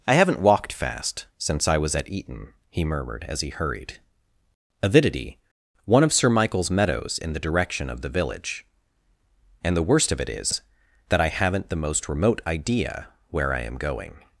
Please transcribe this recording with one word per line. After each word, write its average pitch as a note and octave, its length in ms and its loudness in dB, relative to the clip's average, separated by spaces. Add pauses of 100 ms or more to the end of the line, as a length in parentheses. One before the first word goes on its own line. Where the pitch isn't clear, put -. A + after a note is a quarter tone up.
"I B2 80 4
haven't F3+ 240 4
walked G2+ 340 6
fast - 520 -6 (120)
since - 300 0
I D#2+ 100 4
was D2+ 180 0
at C#2+ 140 -4
Eton," B1+ 440 -10 (160)
he F2 140 -4
murmured, C2+ 440 -6
as D2+ 140 -6
he D2 80 -6
hurried - 500 -8 (840)
avidity G2 560 2 (460)
one A#2+ 180 6
of D#3 80 2
Sir - 180 2
Michael's A2 420 2
meadows F#2 480 0
in D#2+ 140 -6
the D2+ 60 -6
direction D#2+ 500 -2
of B1 120 -10
the C#2+ 80 -8
village; E2+ 560 -4 (1000)
"and F2 140 2
the E2 60 2
worst C3 280 2
of C#2 100 -2
it - 80 -6
is, - 320 -4 (480)
that E2+ 120 2
I D#2+ 60 2
haven't F#2+ 420 -2
the F2+ 60 -4
most D2+ 320 -2
remote F2 400 0
idea E2 600 -4 (200)
where C#2 240 0
I B1+ 80 -4
am A#1 160 -10
going." D#2 460 -8 (160)